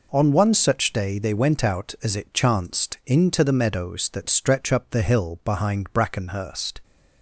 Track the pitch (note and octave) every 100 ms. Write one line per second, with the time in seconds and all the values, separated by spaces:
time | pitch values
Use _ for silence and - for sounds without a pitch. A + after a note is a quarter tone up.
0 | _ C#3 D3+ C#3+ G#3+ A3 - C3+ - A#2
1 | G2 G2+ G#2+ G#2 C#3 C#3 A2 F#2 - -
2 | A2+ G2 - - C3 G#2+ F2 - - -
3 | - C3+ F3+ - C#3 C3+ A#2 F#2+ F2+ F2
4 | - G#2 - - - C3+ - B2+ _ A#2+
5 | G2+ A#2+ E2+ E2+ - F#2+ G#2 G2+ F#2 -
6 | G#2+ - F2+ G2+ F2+ - - - - _
7 | _ _